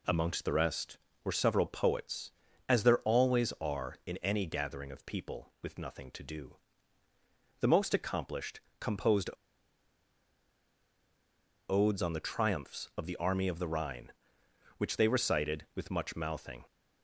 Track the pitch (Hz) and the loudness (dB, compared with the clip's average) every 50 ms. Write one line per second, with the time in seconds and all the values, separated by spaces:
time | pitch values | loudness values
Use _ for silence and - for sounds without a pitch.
0 | _ - 87 82 82 85 - - - - 73 76 82 82 78 - - - - _ | _ 0 2 2 2 0 -2 -2 -2 0 2 2 2 2 0 -4 -8 -10 -14 _
1 | _ _ _ _ _ 98 - - - 117 104 101 87 - - - - 95 73 57 | _ _ _ _ _ -4 -2 2 2 2 4 4 2 2 0 2 2 2 2 2
2 | - - - - - - _ _ _ _ _ _ _ - 127 113 101 123 117 - | -4 -8 -10 -10 -10 -14 _ _ _ _ _ _ _ 2 2 6 6 6 4 6
3 | - 110 113 123 127 127 127 123 120 - - _ - 76 73 69 64 65 - - | 2 2 4 4 4 4 4 2 2 0 -2 _ -2 -2 -2 -2 -4 -6 -8 -10
4 | _ - 87 - - 95 107 104 95 80 76 76 71 76 78 69 71 67 67 - | _ -6 -6 -2 -2 0 0 0 0 -2 -2 -4 -4 -4 -6 -8 -8 -8 -10 -12
5 | _ - - 95 - - 65 60 62 - _ _ - - - - 78 67 - - | _ -6 -6 -6 -4 -6 -8 -8 -10 -16 _ _ -10 -10 -8 -6 -8 -8 -8 -10
6 | 67 65 - - 76 - 78 76 69 65 - _ _ _ _ _ _ _ _ _ | -14 -12 -12 -12 -10 -8 -8 -8 -8 -10 -16 _ _ _ _ _ _ _ _ _
7 | _ _ _ _ _ _ _ _ _ _ _ _ - 123 151 196 202 - - - | _ _ _ _ _ _ _ _ _ _ _ _ 4 6 6 4 4 2 -2 -2
8 | - - - 85 73 - 73 69 - - - - _ _ _ _ - 123 107 95 | -2 -2 -2 -2 -2 -2 -6 -6 -6 -6 -10 -14 _ _ _ _ -4 -2 -2 2
9 | - 117 107 101 90 - - _ _ _ _ _ _ _ _ _ _ _ _ _ | 4 4 4 4 2 -2 -8 _ _ _ _ _ _ _ _ _ _ _ _ _
10 | _ _ _ _ _ _ _ _ _ _ _ _ _ _ _ _ _ _ _ _ | _ _ _ _ _ _ _ _ _ _ _ _ _ _ _ _ _ _ _ _
11 | _ _ _ _ _ _ _ _ _ _ _ _ _ - 95 101 104 107 101 92 | _ _ _ _ _ _ _ _ _ _ _ _ _ 0 2 4 4 4 2 2
12 | 98 85 82 78 - - - - 110 110 95 76 69 - - - - - _ - | 0 -2 -2 -2 -4 -4 -2 0 0 2 0 0 -4 -8 -10 -12 -12 -8 _ -8
13 | 80 85 90 - 85 92 95 95 95 92 85 85 90 80 80 80 78 69 64 60 | -6 -6 -4 -2 0 2 2 2 2 0 0 -2 -2 -2 0 -2 -2 -4 -6 -8
14 | 57 - - _ _ _ _ _ _ _ _ _ _ - - _ 107 - - - | -12 -18 -20 _ _ _ _ _ _ _ _ _ _ -20 -4 _ -4 -4 2 2
15 | 110 110 123 123 - - 87 76 76 73 78 78 - _ _ 95 - - 90 85 | 4 4 4 2 2 2 2 2 2 0 -2 -4 -6 _ _ -8 -4 -2 -2 -2
16 | - - - 82 78 78 80 76 - - 62 60 - _ _ _ _ _ _ _ | -2 -2 -4 -4 -4 -4 -4 -6 -8 -12 -14 -14 -16 _ _ _ _ _ _ _